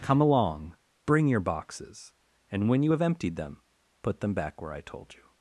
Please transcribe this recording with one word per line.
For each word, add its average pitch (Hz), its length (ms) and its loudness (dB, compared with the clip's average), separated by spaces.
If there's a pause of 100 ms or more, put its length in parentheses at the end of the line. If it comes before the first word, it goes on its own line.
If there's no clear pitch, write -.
Come 139 200 4
along; 90 540 2 (300)
bring 151 220 4
your 123 120 4
boxes, - 720 -8 (380)
and 101 180 0
when 131 140 2
you 151 80 2
have 156 100 0
emptied 170 340 -2
them 76 280 -10 (400)
put - 180 -2
them 104 120 -2
back 76 280 -6
where 78 120 -10
I 73 80 -10
told - 340 -16
you." - 120 -20 (140)